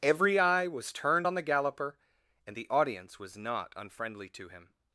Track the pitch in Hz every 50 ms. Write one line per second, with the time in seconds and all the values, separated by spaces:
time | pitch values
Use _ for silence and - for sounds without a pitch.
0 | - 143 156 160 190 202 196 196 180 180 180 180 180 180 160 123 113 - - -
1 | - 143 160 175 175 180 185 180 160 151 143 143 139 143 135 - 143 143 143 _
2 | _ _ _ _ _ _ _ _ _ 104 104 113 117 _ 131 143 151 139 110 92
3 | 92 92 - - 101 92 90 104 107 117 120 107 87 - - - 104 98 - -
4 | 113 113 110 101 98 92 - - 98 85 90 87 87 90 _ _ _ _